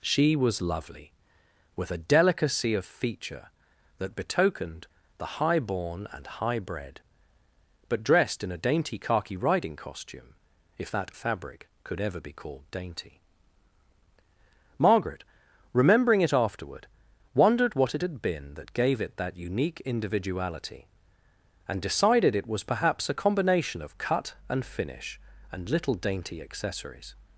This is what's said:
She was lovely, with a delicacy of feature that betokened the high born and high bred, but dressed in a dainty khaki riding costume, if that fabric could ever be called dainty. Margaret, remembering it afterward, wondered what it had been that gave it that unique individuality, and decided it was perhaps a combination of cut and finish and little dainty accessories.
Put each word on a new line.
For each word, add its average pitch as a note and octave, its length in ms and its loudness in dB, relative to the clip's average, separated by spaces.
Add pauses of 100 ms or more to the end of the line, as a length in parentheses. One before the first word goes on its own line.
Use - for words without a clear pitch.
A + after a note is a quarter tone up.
She D3+ 340 4
was B2 280 2
lovely, D#2+ 480 -4 (640)
with F2+ 160 -4
a F2 60 -2
delicacy C#3+ 760 4
of G2 120 -2
feature - 640 -8 (480)
that G2 160 -6
betokened F2+ 720 0 (320)
the - 180 -8
high E3 220 2
born F#2+ 520 -4
and - 140 -14
high A#2+ 320 -2
bred, D#2+ 440 -8 (880)
but G#2+ 160 -2
dressed C#3+ 400 4
in F#2+ 80 -4
a F2 60 -6
dainty C3 400 -2
khaki G#2+ 400 0
riding A#2+ 380 -2
costume, - 580 -14 (460)
if F#2+ 100 -10
that G2 220 -4
fabric E2 580 -8 (120)
could E2+ 160 -6
ever F#2 220 -4
be C#2+ 140 -14
called C2+ 380 -12
dainty. F2+ 480 -10 (1600)
Margaret, E3+ 440 4 (500)
remembering G#3 480 6
it D#3+ 120 4
afterward, G#2+ 560 0 (460)
wondered A3+ 420 6
what C3 180 4
it D3+ 60 -2
had E3+ 200 -6
been C#2+ 340 -6
that D#2 180 -14
gave B2 280 2
it F2 140 -6
that F2+ 220 -6
unique G2 480 -4
individuality, F#2+ 1000 -4 (840)
and F#2+ 120 -2
decided F#3 540 4
it G2+ 140 -2
was A2 160 -4
perhaps C3 440 -2
a C#3 60 -4
combination F#3 680 0
of - 180 -12
cut - 360 -4 (140)
and C3 160 -2
finish - 560 -8 (320)
and F2+ 160 -8
little C#3+ 260 0
dainty F2+ 480 -4
accessories. - 720 -10 (220)